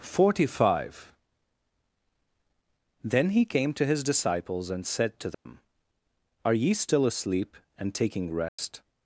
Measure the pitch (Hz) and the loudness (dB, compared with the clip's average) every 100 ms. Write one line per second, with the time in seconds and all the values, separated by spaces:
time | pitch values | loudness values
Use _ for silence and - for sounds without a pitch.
0 | - - 196 202 143 - 110 82 60 - | -4 2 2 4 -2 4 2 2 -4 -14
1 | - _ _ _ _ _ _ _ _ _ | -20 _ _ _ _ _ _ _ _ _
2 | _ _ _ _ _ _ _ _ _ _ | _ _ _ _ _ _ _ _ _ _
3 | 113 123 180 214 226 143 139 147 139 151 | 0 2 2 2 2 0 -2 0 0 0
4 | 135 139 101 87 - 90 90 92 92 - | 0 0 0 -2 -2 -6 -4 -6 -6 -2
5 | 113 _ 92 - 58 64 _ _ _ _ | -2 _ -10 -10 -20 -20 _ _ _ _
6 | _ _ _ _ 113 113 143 208 - 147 | _ _ _ _ 0 2 2 0 2 4
7 | 127 - 101 92 104 - _ - 98 - | 4 0 -2 -2 -2 -10 _ -6 -6 -2
8 | 113 101 87 82 82 - - - _ _ | -2 -2 -4 -2 -4 -6 -12 -12 _ _